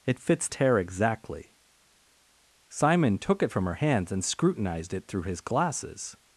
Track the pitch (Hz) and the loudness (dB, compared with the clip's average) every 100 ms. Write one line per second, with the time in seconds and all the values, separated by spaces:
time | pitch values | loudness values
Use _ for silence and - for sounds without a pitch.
0 | - 123 - 165 - - 135 113 90 92 | -2 -2 2 0 0 0 4 4 2 0
1 | 110 110 - 78 - _ _ _ _ _ | 0 0 -8 -12 -12 _ _ _ _ _
2 | _ _ _ _ _ _ _ - 151 175 | _ _ _ _ _ _ _ 0 4 4
3 | 139 98 - 196 - 104 90 85 151 117 | 4 2 0 0 0 0 -2 0 2 2
4 | 85 95 - - 170 113 95 85 82 95 | 0 -4 -4 0 0 0 -2 -4 -6 -8
5 | - 98 87 87 - 123 165 135 - - | -4 -6 -4 -6 -2 0 0 -4 -10 -12
6 | - - _ | -16 -16 _